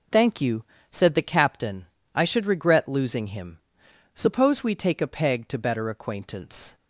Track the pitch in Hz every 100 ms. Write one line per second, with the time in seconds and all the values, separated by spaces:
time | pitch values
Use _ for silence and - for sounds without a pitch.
0 | _ 220 233 - 131 110 - _ _ -
1 | 175 156 - 170 143 _ 113 95 87 _
2 | _ - 170 240 202 180 170 160 - 139
3 | 131 123 104 101 87 82 _ _ _ _
4 | _ - 214 - 269 285 233 202 185 160
5 | 151 - 151 123 117 127 117 110 110 104
6 | - 101 98 101 87 - - _